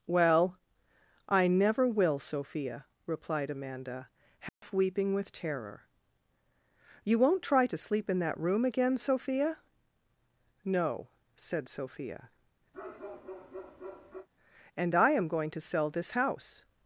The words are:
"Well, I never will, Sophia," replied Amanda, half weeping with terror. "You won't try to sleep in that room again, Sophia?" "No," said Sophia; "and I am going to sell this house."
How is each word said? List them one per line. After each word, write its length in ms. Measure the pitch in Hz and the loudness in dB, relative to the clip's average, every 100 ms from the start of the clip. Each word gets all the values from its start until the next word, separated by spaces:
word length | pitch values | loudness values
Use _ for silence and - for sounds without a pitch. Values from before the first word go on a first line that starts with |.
| - | 0
"Well, 500 | 175 170 160 180 185 _ _ _ _ _ _ - | 4 6 6 4 -2 _ _ _ _ _ _ 0
I 180 | 196 180 | 4 6
never 400 | 180 202 220 254 | 6 4 4 2
will, 300 | 214 175 143 | 4 4 2
Sophia," 720 | - 147 139 156 135 120 - _ | -2 -6 -4 -6 -6 -8 -14 _
replied 460 | - 156 - 156 143 | -6 -6 -2 -2 -2
Amanda, 580 | 139 135 131 127 127 131 _ _ _ | -4 -6 -8 -8 -10 -10 _ _ _
half 340 | - _ - | -16 _ -4
weeping 400 | 190 190 190 196 | 0 0 0 0
with 180 | 196 196 | -2 -4
terror. 520 | - 165 139 107 - _ _ _ _ _ _ _ _ _ _ _ - | -8 -6 -6 -8 -14 _ _ _ _ _ _ _ _ _ _ _ -8
"You 160 | - 226 | 0 4
won't 240 | 262 370 | 4 4
try 240 | - 269 254 | 4 4 4
to 100 | 156 | -2
sleep 320 | - 214 202 | -2 -2 0
in 80 | 185 | 0
that 220 | 165 - | 0 -2
room 260 | 165 208 | 0 2
again, 320 | 254 254 254 262 | 0 0 0 0
Sophia?" 600 | - 262 - 262 302 320 _ _ _ _ _ _ _ _ _ _ | 0 0 0 -2 -2 -4 _ _ _ _ _ _ _ _ _ _
"No," 440 | 190 185 160 120 - _ _ - | -2 0 0 -4 -10 _ _ -20
said 320 | - 165 127 | -6 -6 -6
Sophia; 600 | - 131 - 123 82 120 _ _ _ _ - - - - - - 185 - 185 185 - 185 - - - - _ _ - - - | -10 -10 -8 -10 -10 -16 _ _ _ _ -16 -16 -14 -16 -14 -14 -16 -14 -16 -16 -16 -16 -16 -18 -18 -18 _ _ -20 -14 -6
"and 180 | 175 | 0
I 160 | 170 233 | 4 4
am 160 | 294 165 | 2 0
going 240 | 160 156 | -2 -4
to 100 | 156 | -6
sell 280 | - 170 151 | -4 -2 0
this 220 | 170 175 | -2 -4
house." 520 | 240 262 - - - _ _ | -2 -2 -4 -12 -18 _ _